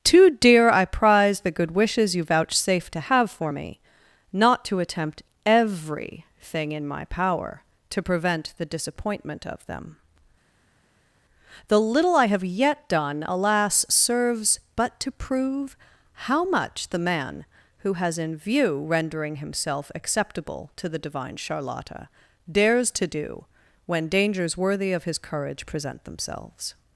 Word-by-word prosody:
Too 365 +2 +10
dear 240 -3 +8
I 190 -4 +5
prize 205 0 +4
the 185 - -2
good 170 0 -2
wishes 210 0 +2
you 175 - -1
vouchsafe 165 +3 +1
to 165 - -8
have 245 - +3
for 160 -4 -6
me, 140 - -10 0.5
not 235 +5 +4
to 195 -3 -2
attempt 160 -3 -5 0.2
every 185 -8 +1 0.2
thing 155 -2 -6
in 150 -1 -7
my 145 - -8
power 180 -2 -3 0.3
to 200 - -4
prevent 175 -4 -2
the 170 - -6
disappointment 165 +6 -7
of - - -12
them: - - -13 1.7
the 210 -1 +5
little 305 +11 +3
I 265 -4 +6
have 205 -2 0
yet 280 +11 0
done, 150 -3 -2
alas! 205 +1 +3
serves 240 -3 +4 0.2
but 235 +2 -2
to 270 - -4
prove 265 +1 -5 0.4
how 290 +7 -1
much 365 -1 -2
the 180 - -3
man, 160 - -4 0.3
who 195 -1 -3
has 175 -2 -3
in 160 -1 -6
view 205 - 0
rendering 155 -2 -3
himself 145 -1 -5
acceptable 195 -8 -4
to 180 - -7
the 160 -1 -7
divine 140 -4 -9
Charlotta, - - -9 0.4
dares 225 +6 +4
to 190 - -2
do, 150 -2 -9 0.4
when 165 -2 -2
dangers 190 -2 +1
worthy 195 +1 -1
of 175 - -2
his 165 -4 -4
courage 145 -3 -8
present 145 -4 -9
themselves. - - -9
185 Hz, 140 wpm, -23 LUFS, 160-220 Hz, 1.7 s, Too